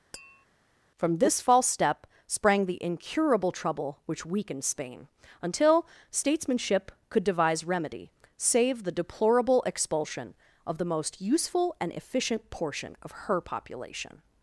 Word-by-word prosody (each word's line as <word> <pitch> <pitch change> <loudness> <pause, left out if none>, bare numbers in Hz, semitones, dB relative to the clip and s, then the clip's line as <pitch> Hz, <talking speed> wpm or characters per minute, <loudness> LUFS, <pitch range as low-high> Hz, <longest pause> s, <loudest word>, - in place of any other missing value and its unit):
From 170 -2 0
this - - +4
false 250 0 +6
step 255 - +1 0.2
sprang 200 -2 +3
the 180 -1 -5
incurable 185 - 0
trouble 155 -5 -5
which 160 -1 -6
weakened 180 -7 -5
Spain 130 -2 -4 0.3
until 310 - +4 0.2
statesmanship 255 -10 0 0.2
could 220 -3 +1
devise 165 -4 +2
remedy, 175 -3 -4 0.3
save 245 -2 +3
the 175 - -3
deplorable 230 +9 +3
expulsion 155 -3 -2 0.3
of 170 -1 -5
the 180 - -2
most 160 -1 -3
useful 325 - +1
and 170 - -3
efficient 225 +6 -3
portion - - -6
of - - -14
her - - -2
population. - - -10
195 Hz, 125 wpm, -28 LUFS, 165-250 Hz, 0.3 s, false